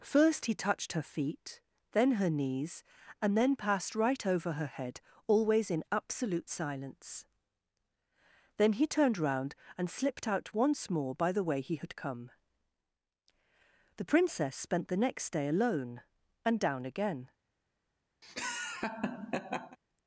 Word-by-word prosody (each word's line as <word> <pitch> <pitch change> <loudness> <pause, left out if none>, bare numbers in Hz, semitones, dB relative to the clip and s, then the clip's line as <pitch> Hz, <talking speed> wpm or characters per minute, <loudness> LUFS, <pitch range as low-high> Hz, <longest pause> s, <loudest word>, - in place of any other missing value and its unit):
First 315 - +5
he 225 - +1
touched 200 +2 -1
her 160 - -1
feet, 160 - -6 0.3
then 245 +5 +5
her 200 -6 +2
knees, 140 0 -2 0.4
and 210 0 +3
then 260 +5 +5
passed 205 -6 0
right 230 +3 +2
over 180 -3 +1
her 155 0 -3
head, 130 -2 -8 0.3
always 220 0 +5
in 160 -3 -1
absolute 210 -3 -2
silence. 140 -5 -6 1.3
Then 215 +1 +6
he 300 +9 +3
turned 275 - +4
round 135 -2 0 0.2
and 180 -1 -2
slipped 265 +4 -2
out 200 +1 -1
once 265 +4 +2
more 140 -7 -1
by 170 +1 +2
the 205 +1 +1
way 150 -6 0
he 150 +6 -3
had 165 +3 -10
come. 125 -4 -8 1.7
The - - -5
Princess 295 - +3
spent 175 -1 -2
the 180 - -1
next 250 -1 0
day 145 -4 0
alone, 145 - +1 0.4
and 230 -1 +3
down 135 -10 0
again. 135 -3 -3
185 Hz, 130 wpm, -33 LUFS, 145-225 Hz, 1.7 s, Then